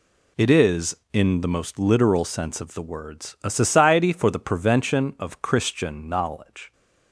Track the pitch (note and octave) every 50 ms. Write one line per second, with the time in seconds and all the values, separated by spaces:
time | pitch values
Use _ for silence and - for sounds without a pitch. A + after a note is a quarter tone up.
0 | _ _ _ _ _ _ _ - A2+ A#2 D3+ E3 B2+ G2 F2 E2+ E2+ - - _
1 | _ _ - G#2+ G2 F#2+ F#2 F2 F2 F2+ F2 E2 D#2 - - - G2 G2 A2 A#2+
2 | B2 A2 F#2+ F2 E2 - - - E2 D#2+ D#2 - E2 D#2+ - F#2+ E2+ E2 E2+ D#2+
3 | D#2 D2+ D2+ D2+ - - - _ - G2+ - - B2 - - D#3+ D3+ D#3 D#3+ E3+
4 | E3+ F3+ E3 - - G#2+ - - - - G#2 E2+ F2+ A2 A#2 B2+ - - - C3+
5 | C3+ C#3 - - F#2 F2+ - _ - - - A#2+ - - - - F#2 D#2+ D2 D2+
6 | D#2 D#2 E2+ F#2 F2 E2 D#2 - - _ _ - - - _ _ _ _ _ _
7 | _ _